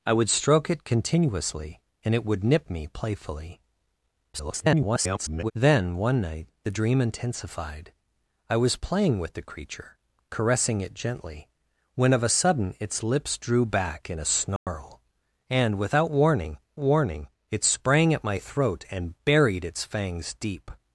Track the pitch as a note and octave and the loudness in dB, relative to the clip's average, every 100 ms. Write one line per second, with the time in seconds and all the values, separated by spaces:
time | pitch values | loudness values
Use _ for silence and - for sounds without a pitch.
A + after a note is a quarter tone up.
0 | - A2+ A2 - - D#3 D3+ E3+ - A#2 | 2 2 2 0 4 4 2 -6 0 0
1 | - E3 D#3+ F#2 - D#2 D2+ E2 _ _ | 2 2 2 0 -6 -8 -10 -14 _ _
2 | A2 A#2 G#2+ G#2 G#2+ D#3 - E2 D#2 - | 0 0 0 0 2 2 0 -8 -8 -8
3 | A2 G2+ - D2+ D#2+ F2 _ _ _ _ | -6 -6 -8 -12 -12 -18 _ _ _ _
4 | _ _ _ - D2 - D#3 D#3+ G2+ A#2 | _ _ _ -10 -8 -2 2 2 2 0
5 | - F#2+ - D#2+ A2 A2 C#3 C#3 F2+ F2 | 0 -2 -4 -4 -4 2 4 4 2 -2
6 | A2 C3 F2 D#2+ D#2+ _ A2 G2 A2 C3 | 0 0 0 -6 -12 _ -6 -2 2 2
7 | A#2+ - A#2+ - - - D#2 D2+ D#2+ _ | 0 -2 -6 -6 -10 -8 -10 -10 -16 _
8 | _ _ _ _ _ A#2 B2 - - F#3 | _ _ _ _ _ 2 2 0 -2 2
9 | G3 G#2 D#2+ - - - E2+ - - _ | 2 2 -2 -8 -12 -14 -12 -14 -16 _
10 | _ _ _ - A2+ B2+ - G#2+ F#2 - | _ _ _ -2 2 2 2 0 -2 -4
11 | A#2+ B2+ E2 D#2 - _ _ _ _ - | -6 -6 -10 -16 -18 _ _ _ _ 0
12 | B2+ C3 A#2 - F3+ D3+ F#2+ - G#2+ - | 4 4 2 2 2 2 -2 -4 -8 -4
13 | A2 C#3+ - - - A#2+ A#2+ G2+ F2+ D#2+ | -2 -2 -2 -8 0 2 2 0 -2 -6
14 | - E2 D#2+ - - F#2+ - D#2 - - | -8 -6 -2 -2 -2 -4 -6 -8 -12 -20
15 | _ _ _ _ _ B2+ A#2 G2 G2+ D3 | _ _ _ _ _ 0 2 0 0 2
16 | D#3+ C#3+ D3+ C3+ D#2 D2+ _ - C#3 D3+ | 2 4 4 4 -2 -10 _ -4 2 2
17 | B2 D2+ D#2 _ _ G#2+ - - B2+ D3 | 2 -4 -10 _ _ -2 -2 0 2 4
18 | E3 C#3+ G#2+ F#2+ - C#3+ C3 E2+ - F#2+ | 4 2 0 -4 -4 0 0 -2 -8 -8
19 | F2 - - D3 C3+ F#2 E2+ - - G#2+ | -8 -4 2 4 4 2 -6 -8 -6 -4
20 | G2 F2 - - G#2+ F2 - - _ | -4 -6 -8 -8 -6 -8 -12 -18 _